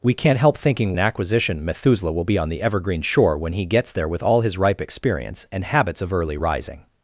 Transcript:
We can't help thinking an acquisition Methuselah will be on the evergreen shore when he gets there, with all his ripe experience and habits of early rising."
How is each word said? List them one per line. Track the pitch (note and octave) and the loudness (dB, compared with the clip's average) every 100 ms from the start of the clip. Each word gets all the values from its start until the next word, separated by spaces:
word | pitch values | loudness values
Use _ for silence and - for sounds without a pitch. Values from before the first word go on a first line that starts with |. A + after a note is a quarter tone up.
We | B2 | 0
can't | B2 D#3+ B2 | 2 2 4
help | D3 - | 4 4
thinking | D3+ A#2+ G#2 | 0 2 0
an | F2+ | 2
acquisition | G#2 - F2+ A2+ - D#2+ D#2+ | 0 0 0 0 0 -4 -4
Methuselah | D#2+ C#3 A2 E2+ | 0 2 2 2
will | E2 | -2
be | F2 G2+ | 0 0
on | D#2 | 0
the | E2 | -2
evergreen | A2 G2+ F#2 E2 | -2 -2 -2 -4
shore | - - G2 D2+ | 0 4 4 2
when | E2 | -2
he | F#2 F2 | -4 0
gets | A2+ - | 0 0
there, | - D#2 | -4 -4
with | E2+ | -2
all | A2 A#2 | 2 2
his | A2+ F#2 | 2 2
ripe | F#2+ G2 | 0 0
experience | - - C3 D#2+ A1 - - | -4 -2 -2 -2 -6 -10 -8
and | F#2+ | -8
habits | F#2+ D3 G#2+ D#2+ | -2 0 0 -2
of | F#2 | -2
early | F#2 E2 | -2 -2
rising." | D2 D#2+ C#2+ A#1+ C#2+ _ _ | -2 -2 -2 -6 -12 _ _